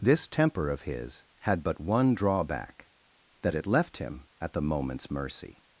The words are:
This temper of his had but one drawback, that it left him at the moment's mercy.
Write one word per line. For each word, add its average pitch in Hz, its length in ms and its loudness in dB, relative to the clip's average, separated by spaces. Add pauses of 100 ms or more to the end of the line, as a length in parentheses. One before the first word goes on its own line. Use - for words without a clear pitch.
This 139 240 4
temper 151 400 2
of 71 140 -2
his 62 440 -8 (160)
had 95 200 2
but 80 180 -2
one 117 360 4
drawback, 85 720 0 (560)
that 92 100 2
it 78 140 -2
left 135 300 0
him 69 280 -10 (160)
at 80 120 -6
the 82 80 0
moment's 69 500 -2
mercy. 67 500 -8 (180)